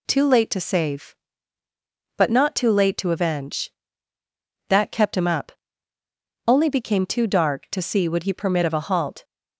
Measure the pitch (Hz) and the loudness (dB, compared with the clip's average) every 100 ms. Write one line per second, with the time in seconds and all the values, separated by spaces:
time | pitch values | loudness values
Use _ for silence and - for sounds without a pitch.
0 | - 277 285 247 220 190 - 180 156 143 | -2 0 4 2 2 -6 -2 -2 -2 -6
1 | - _ _ _ _ _ _ _ _ _ | -12 _ _ _ _ _ _ _ _ _
2 | _ - 190 240 285 - 240 202 196 196 | _ -2 2 2 0 0 2 2 2 0
3 | 180 165 170 151 139 - - _ _ _ | -4 0 -2 -2 -6 -10 -12 _ _ _
4 | _ _ _ _ _ _ _ 196 208 - | _ _ _ _ _ _ _ 0 0 0
5 | 214 190 175 160 - _ _ _ _ _ | 0 0 -2 -2 -6 _ _ _ _ _
6 | _ _ _ _ - 269 311 254 - 196 | _ _ _ _ 2 2 2 0 0 0
7 | 185 - 226 180 156 139 _ 190 - 208 | 0 -2 0 2 0 -2 _ -8 -2 -2
8 | 170 170 180 185 196 180 170 156 147 185 | 0 -2 -2 -4 -2 0 0 -2 -2 -2
9 | 147 - _ _ _ | -2 -8 _ _ _